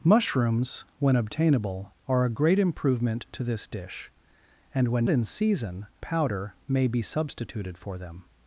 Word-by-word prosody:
Mushrooms, 130 - +3
when 140 -2 +4
obtainable, 110 -6 +1 0.2
are 125 -1 +3
a - - +1
great 155 - +3
improvement 125 - +1
to - - -5
this 120 -3 -2
dish, 95 -4 -10 0.6
and 130 -2 +2
when 120 0 +2
in 120 -6 +3
season, 110 - -1
powder 105 - -2
may 135 -1 +2
be 120 0 0
substituted 115 - -4
for 90 +1 -8
them. 90 0 -12
120 Hz, 140 wpm, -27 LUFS, 105-140 Hz, 0.6 s, when